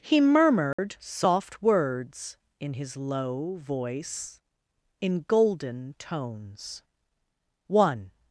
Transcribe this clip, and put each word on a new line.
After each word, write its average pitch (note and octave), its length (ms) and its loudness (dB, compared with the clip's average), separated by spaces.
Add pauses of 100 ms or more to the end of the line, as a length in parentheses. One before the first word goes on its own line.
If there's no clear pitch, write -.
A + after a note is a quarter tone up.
He D4+ 160 4
murmured B3+ 800 4
soft - 640 0
words C#3+ 760 0 (240)
in C#3+ 140 -8
his C3 220 -10
low C3+ 600 -4
voice, C3+ 840 -8 (600)
in F3+ 260 -2
golden D3 720 0
tones. A2 880 -10 (840)
"one!" D3 460 2 (200)